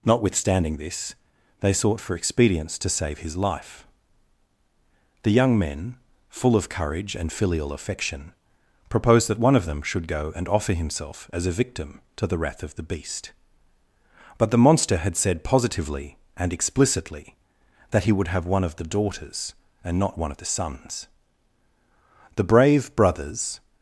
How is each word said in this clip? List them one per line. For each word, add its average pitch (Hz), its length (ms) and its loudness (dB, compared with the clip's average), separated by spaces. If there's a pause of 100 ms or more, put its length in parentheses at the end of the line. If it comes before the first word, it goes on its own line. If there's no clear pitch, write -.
Notwithstanding 95 720 2
this, - 380 -12 (440)
they 98 140 2
sought 107 260 0
for - 160 -6
expedients 85 640 0
to 95 100 -4
save 76 300 -4
his 82 180 -10
life; - 480 -6 (1400)
the 110 80 0
young 120 300 4
men, 85 380 -6 (300)
full - 280 2
of 98 140 0
courage 85 440 -6
and 82 180 -6
filial 82 400 -2
affection, 73 640 -8 (560)
proposed 117 380 4
that 107 100 0
one 120 180 4
of 92 120 2
them 73 160 -6
should 82 260 -6
go 78 260 -4
and 87 140 -6
offer 104 240 0
himself 78 600 -6
as 87 120 -4
a 90 60 2
victim 85 480 -4 (160)
to 104 100 -2
the 87 120 -2
wrath 76 260 -6
of - 120 -14
the 82 60 -10
Beast; - 520 -10 (1040)
but 110 140 2
the 117 120 8
monster 143 320 6
had 82 220 -2
said 90 260 0
positively 73 760 -2 (160)
and 90 200 -2
explicitly - 840 -2 (540)
that 95 160 2
he 107 60 4
would 95 160 2
have 87 180 -2
one 92 180 2
of 80 140 -4
the 82 80 -8
daughters, 95 680 -6 (300)
and 87 160 -2
not 98 180 -2
one 80 140 -4
of 73 80 -10
the - 80 -18
sons. - 640 -8 (1300)
The 107 80 0
brave 127 520 6
brothers 87 680 0 (200)